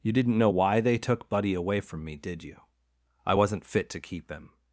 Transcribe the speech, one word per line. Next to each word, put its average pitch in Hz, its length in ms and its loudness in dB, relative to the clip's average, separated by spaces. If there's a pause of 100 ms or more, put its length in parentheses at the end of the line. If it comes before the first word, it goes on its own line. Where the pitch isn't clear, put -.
"You 110 100 -2
didn't 120 260 2
know 110 120 6
why 95 340 4
they 120 160 2
took 117 320 -4
Buddy 101 240 0
away 95 280 0
from 80 240 -12
me, 78 100 -10
did 82 280 -10
you? - 180 -18 (640)
I 95 100 2
wasn't 101 320 2
fit - 260 -2
to - 100 -10
keep - 300 -14
him. 76 240 -16 (180)